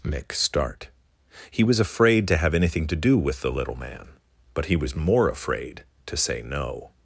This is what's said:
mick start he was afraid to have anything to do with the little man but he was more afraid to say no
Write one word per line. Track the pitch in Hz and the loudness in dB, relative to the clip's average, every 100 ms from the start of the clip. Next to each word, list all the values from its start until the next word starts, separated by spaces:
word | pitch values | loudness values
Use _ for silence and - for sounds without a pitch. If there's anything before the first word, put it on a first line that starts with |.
mick | 80 73 - | -4 -6 -6
start | - - 76 67 - - _ _ _ _ - - | -4 -2 0 -2 -8 -18 _ _ _ _ -20 -8
he | - | 0
was | 110 113 | 2 4
afraid | 104 - 117 113 98 | 2 4 6 6 2
to | 80 | 2
have | 82 | 2
anything | 85 87 85 78 | 2 2 0 -2
to | |
do | 78 123 127 | 0 2 4
with | 69 65 | 2 -2
the | 64 | -4
little | 65 62 | -4 -6
man | 64 62 - - - _ _ _ | -8 -12 -14 -18 -20 _ _ _
but | - | -8
he | 73 | 0
was | 85 71 | 0 0
more | 80 80 120 95 | -2 2 4 2
afraid | - - 57 64 - - _ - | 0 -6 -6 -6 -14 -20 _ -10
to | - | -4
say | - 58 | -4 -4
no | 57 71 60 - - _ | -6 -6 -6 -8 -14 _